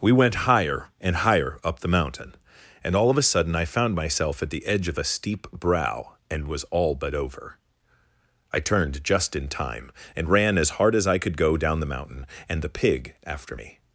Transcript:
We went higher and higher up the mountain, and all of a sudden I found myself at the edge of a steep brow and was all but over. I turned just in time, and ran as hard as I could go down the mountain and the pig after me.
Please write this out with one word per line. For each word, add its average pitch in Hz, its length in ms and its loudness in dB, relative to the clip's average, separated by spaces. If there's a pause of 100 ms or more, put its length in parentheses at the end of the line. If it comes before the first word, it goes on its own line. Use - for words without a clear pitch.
We 104 100 4
went 127 380 4
higher 82 400 2 (100)
and 87 180 0
higher 85 460 2
up - 180 -4
the 90 60 -4
mountain, 85 480 0 (480)
and 90 120 0
all 113 160 6
of 139 80 4
a - 20 2
sudden 82 340 2
I 82 100 0
found 120 280 -2
myself 78 480 -2
at - 80 -4
the 82 160 -8
edge 98 220 0
of 85 100 -4
a - 60 -4
steep - 480 -6
brow 73 640 -2 (180)
and 76 160 -4
was 73 180 -6
all 82 300 0
but 71 180 -6
over. - 460 -8 (920)
I - 80 0
turned 73 420 0
just - 320 0
in 69 140 -4
time, 60 420 -8 (240)
and 82 140 -4
ran 101 280 4
as 78 140 2
hard 110 240 4
as 101 100 2
I 92 140 2
could 87 180 -4
go 80 200 2
down 78 240 0
the 76 40 -2
mountain 67 420 -10 (200)
and 85 160 -2
the - 60 -4
pig 67 460 -2 (100)
after 71 320 -10
me. 57 240 -16 (160)